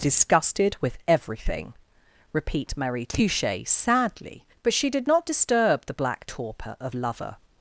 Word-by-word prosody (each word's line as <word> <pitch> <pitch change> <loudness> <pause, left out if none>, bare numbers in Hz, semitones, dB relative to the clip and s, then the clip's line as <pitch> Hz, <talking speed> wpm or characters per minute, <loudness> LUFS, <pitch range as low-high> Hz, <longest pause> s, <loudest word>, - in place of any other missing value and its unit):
"Disgusted 165 +7 +4
with 130 -4 -2
everything!" 120 -10 -1 0.6
repeat 155 -2 -4
Marie 125 -4 -4
Touchet, 205 - 0
sadly; 240 -4 +1 0.2
but 235 - +2
she 280 +5 +3
did 275 -1 -3
not 330 +3 +4
disturb 240 -8 +3
the - - -8
black 130 -4 -4
torpor 110 -2 -10
of 130 -1 -8
lover. 120 -3 -6
155 Hz, 135 wpm, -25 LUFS, -, 0.6 s, Disgusted